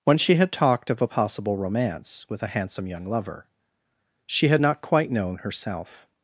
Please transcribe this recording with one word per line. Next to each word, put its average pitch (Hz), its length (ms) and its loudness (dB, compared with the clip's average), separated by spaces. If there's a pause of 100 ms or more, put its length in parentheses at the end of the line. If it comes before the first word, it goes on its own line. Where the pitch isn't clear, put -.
When 147 140 6
she 180 180 4
had 180 160 4
talked - 380 2
of 117 120 0
a 123 60 2
possible 104 500 -2
romance 98 720 -2
with 104 140 -6
a 107 40 -6
handsome 98 400 -4
young 87 180 -10
lover 104 420 -6 (840)
she - 160 2
had 147 140 4
not 147 200 2
quite 156 300 0
known 92 280 -2
herself. - 680 -8 (180)